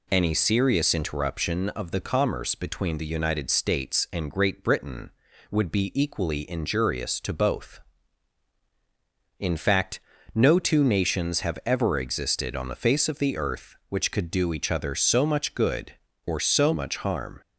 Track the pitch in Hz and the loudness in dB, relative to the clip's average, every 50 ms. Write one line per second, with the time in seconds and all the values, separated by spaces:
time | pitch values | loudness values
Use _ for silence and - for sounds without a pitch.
0 | _ _ 95 92 90 82 80 - - - 107 117 131 135 110 85 78 - - 82 | _ _ 2 2 2 2 2 0 0 2 2 4 4 4 4 2 2 2 0 0
1 | 76 - - 71 71 69 - - - - 85 87 95 101 - - 98 82 95 95 | -2 -2 -2 -2 -2 -2 -2 -2 -4 -2 0 0 -2 -2 -4 -6 -6 -4 -4 -6
2 | - - - 131 139 123 80 62 58 - - _ 90 85 - - 101 87 80 76 | -4 0 0 0 2 0 -2 -4 -4 -6 -6 _ -6 -8 -4 -2 -2 -2 0 -2
3 | 80 76 80 80 80 80 80 76 69 - - - - 104 90 71 65 - - - | -2 -2 -2 0 0 0 -2 -2 -2 -2 -4 -2 0 0 -2 -2 -2 -4 -4 -4
4 | - _ - 87 78 73 69 95 98 98 - - _ 117 135 - - 71 64 58 | -4 _ -4 -4 -4 -4 0 0 0 0 0 -2 _ 0 0 0 0 -8 -10 -10
5 | - - _ _ _ _ _ - - _ - 107 104 85 - 104 98 98 - 135 | -10 -14 _ _ _ _ _ -20 -12 _ 0 0 0 2 2 0 0 2 0 0
6 | 143 143 - - 95 80 76 73 76 - 87 82 80 - - 107 113 95 67 62 | -2 0 0 -2 -2 0 0 -2 -4 -4 -4 -4 -4 -2 0 0 0 0 0 -2
7 | 60 - - - - - 87 - 107 104 73 - - - - - - - _ _ | -4 -4 -6 -6 -4 -6 0 2 2 2 2 -2 -6 -16 -20 -20 -20 -20 _ _
8 | _ _ _ _ _ _ _ _ _ _ _ _ _ _ _ _ _ _ _ _ | _ _ _ _ _ _ _ _ _ _ _ _ _ _ _ _ _ _ _ _
9 | _ _ _ _ _ _ _ _ 101 90 85 80 - 107 101 95 95 - - - | _ _ _ _ _ _ _ _ 0 0 0 2 4 4 4 4 2 -2 -8 -14
10 | _ _ - _ - - - 107 120 139 170 185 180 - 156 151 143 131 104 98 | _ _ -20 _ -20 -6 2 4 6 6 6 6 4 2 4 4 4 4 4 4
11 | 92 - - 98 85 85 85 - - 85 80 - _ 113 127 123 127 101 78 69 | 2 2 0 -2 -2 -2 -2 -2 -2 -2 -4 -4 _ -2 0 2 2 2 2 0
12 | 65 65 - - 71 - - - 71 64 60 67 65 64 60 - - 117 131 147 | -2 -4 -4 -4 -2 -2 -2 -2 -4 -4 -4 -4 -6 -6 -8 0 0 2 2 2
13 | - - 143 - 143 139 113 - 76 69 64 - - - - _ _ _ 101 98 | 0 -2 0 0 -2 -2 0 -2 -2 -4 -4 -6 -10 -20 -20 _ _ _ -4 -2
14 | - - - 104 90 82 - 92 90 85 82 76 - - 87 78 - 73 67 - | -2 0 -2 -2 -4 0 0 0 0 0 0 -2 -2 -2 -2 -2 -2 -4 -2 0
15 | - - - 120 143 156 151 147 - - _ - 113 85 64 57 50 - - _ | 0 2 2 2 2 2 2 0 -2 -4 _ 0 0 0 0 -2 -6 -10 -18 _
16 | _ _ _ _ _ - 80 76 - - - - 143 151 80 78 71 67 - - | _ _ _ _ _ -4 -4 -2 0 0 2 2 2 2 2 -2 -4 -6 -6 -4
17 | - 101 92 71 57 50 50 - _ _ _ | -2 -2 -2 -2 -4 -8 -12 -16 _ _ _